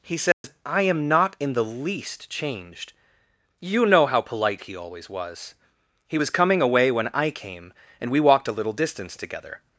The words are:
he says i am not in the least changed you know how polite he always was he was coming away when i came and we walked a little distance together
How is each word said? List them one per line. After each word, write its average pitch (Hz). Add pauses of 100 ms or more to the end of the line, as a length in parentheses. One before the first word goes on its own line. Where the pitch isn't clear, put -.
he 170
says - (140)
i 175
am 165
not 170
in 143
the 120
least 127
changed 95 (640)
you 208
know 175
how 123
polite 107
he 98
always 87
was 87 (520)
he 156
was 147
coming 180
away 123
when 117
i 151
came 90 (280)
and 120
we 139
walked 139
a 117
little 107
distance 107
together 80 (180)